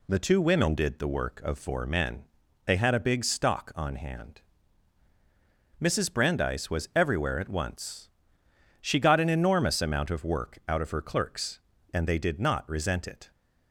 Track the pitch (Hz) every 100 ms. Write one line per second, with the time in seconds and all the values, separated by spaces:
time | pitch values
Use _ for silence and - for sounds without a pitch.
0 | - 95 - 190 165 180 85 78 76 69
1 | 73 69 60 - - 71 - 65 62 85
2 | 67 62 - _ _ _ - 110 123 120
3 | 127 123 120 - 135 92 - - 73 67
4 | 69 60 64 - _ _ _ _ _ _
5 | _ _ _ _ _ _ _ - 165 220
6 | 185 117 139 175 67 65 - 80 - 165
7 | 165 92 71 67 - 92 62 - - -
8 | - _ _ _ _ _ _ _ - 147
9 | 160 156 165 165 180 185 104 - 80 73
10 | 76 82 82 78 58 - - 80 80 78
11 | - 127 80 - - - _ _ _ 87
12 | 82 82 90 78 139 117 - 78 85 90
13 | - - - _ _ _ _